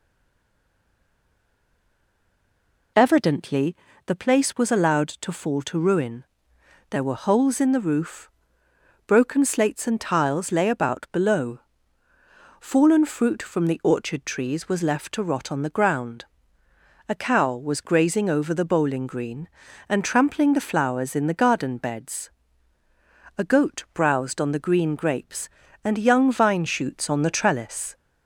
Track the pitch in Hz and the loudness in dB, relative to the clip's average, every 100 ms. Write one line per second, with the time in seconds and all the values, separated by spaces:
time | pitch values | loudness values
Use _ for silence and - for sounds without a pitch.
0 | _ _ _ _ _ _ _ _ _ _ | _ _ _ _ _ _ _ _ _ _
1 | _ _ _ _ _ _ _ _ _ _ | _ _ _ _ _ _ _ _ _ _
2 | _ _ _ _ _ _ _ _ _ - | _ _ _ _ _ _ _ _ _ 4
3 | 247 311 170 143 - 139 143 - _ _ | 6 4 2 -2 -2 -2 -2 -4 _ _
4 | - 180 - 269 269 - 240 226 165 151 | -8 -4 2 2 2 -2 0 2 2 2
5 | 151 - - 170 160 143 - 165 175 190 | -2 -6 -12 -8 -6 -6 -4 -2 0 0
6 | 123 117 - _ _ _ _ _ _ 143 | -2 -10 -18 _ _ _ _ _ _ -4
7 | 135 156 - 214 269 247 269 262 180 147 | -4 -4 2 4 2 2 0 2 0 -2
8 | 165 - - _ _ _ _ _ _ _ | -2 -12 -20 _ _ _ _ _ _ _
9 | - 208 247 269 269 - 214 - - 226 | 2 4 4 2 0 2 0 0 -4 -4
10 | - 175 143 147 185 165 196 233 131 123 | 0 0 2 0 -2 0 0 0 -2 -4
11 | - 170 196 196 123 120 _ _ _ _ | -6 -2 0 0 -2 -10 _ _ _ _
12 | _ _ _ _ - _ - 269 302 320 | _ _ _ _ -20 _ 0 4 6 6
13 | 302 - 233 - - 185 165 160 147 160 | 4 2 0 0 -6 -2 0 0 2 0
14 | - 143 - - 127 156 - 185 165 147 | -2 -8 -8 -8 -6 -6 -4 -2 -2 -2
15 | - - 185 135 - 139 151 - 208 139 | -6 -8 -4 -4 -4 -6 -4 0 0 0
16 | 120 117 - _ _ _ _ _ _ _ | -6 -14 -20 _ _ _ _ _ _ _
17 | - 214 - 240 135 123 147 147 - 165 | -10 -8 0 2 2 -2 -4 -6 2 2
18 | 170 208 202 151 151 165 170 170 147 131 | 2 0 0 0 -2 -4 0 0 0 -2
19 | 131 127 120 120 170 _ - - - 202 | -6 -6 -8 -10 -14 _ -20 -20 -4 -2
20 | 196 247 285 - 294 285 - 170 135 127 | 2 2 2 2 2 2 0 -2 0 -2
21 | 131 147 151 170 247 233 135 123 123 113 | -4 -2 -2 2 2 2 -2 -6 -8 -8
22 | 123 - - _ _ _ _ _ _ _ | -12 -14 -14 _ _ _ _ _ _ _
23 | _ _ - - 180 269 285 - - - | _ _ -14 -8 2 2 2 -4 -12 0
24 | 156 139 131 - 147 147 180 180 160 147 | 2 2 -2 -4 -2 -2 0 0 0 -2
25 | 165 131 - - - _ _ _ 208 220 | -2 -2 -8 -14 -14 _ _ _ -4 0
26 | 220 254 269 240 214 190 160 - 131 - | 4 4 4 4 2 2 -2 -4 -6 -6
27 | - 147 156 - 214 135 110 - - - | -4 0 0 0 0 0 -6 -10 -12 -14
28 | _ _ | _ _